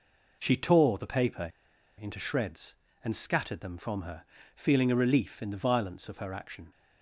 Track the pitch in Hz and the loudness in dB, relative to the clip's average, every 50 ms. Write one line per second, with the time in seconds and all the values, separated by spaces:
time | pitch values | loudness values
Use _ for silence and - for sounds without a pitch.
0 | _ _ _ _ _ _ _ _ - - 131 123 - - 175 165 156 127 101 92 | _ _ _ _ _ _ _ _ 0 0 0 2 4 6 8 8 8 6 4 0
1 | - - - 135 123 113 - - 87 82 _ _ _ _ _ _ _ _ _ - | -6 -4 0 0 0 0 0 -4 -8 -8 _ _ _ _ _ _ _ _ _ -12
2 | 104 104 - 98 - - - 135 110 90 80 - - - - _ _ _ _ _ | -10 -10 -8 -8 -6 -2 -2 -2 -2 -2 -8 -12 -16 -16 -16 _ _ _ _ _
3 | - 107 107 - - - - 156 - - - 82 - 92 87 87 - 117 107 101 | -6 -4 -4 -4 -4 -2 -2 -2 -2 -2 -10 -8 -8 -10 -10 -8 -6 -4 -4 -4
4 | 87 85 82 78 - _ _ - - - _ - - 156 143 131 131 123 123 123 | -4 -8 -10 -12 -16 _ _ -20 -20 -20 _ -4 2 2 4 4 4 4 4 4
5 | 123 123 139 135 98 - - - 123 104 101 95 - 127 123 120 107 92 90 - | 4 4 4 2 2 -2 -10 -10 -8 -8 -6 -2 0 2 2 2 0 -2 -8 -10
6 | - - 101 - 104 95 95 95 - - - - 85 82 _ _ _ _ _ _ | -12 -14 -10 -8 -8 -8 -8 -10 -10 -12 -14 -16 -16 -18 _ _ _ _ _ _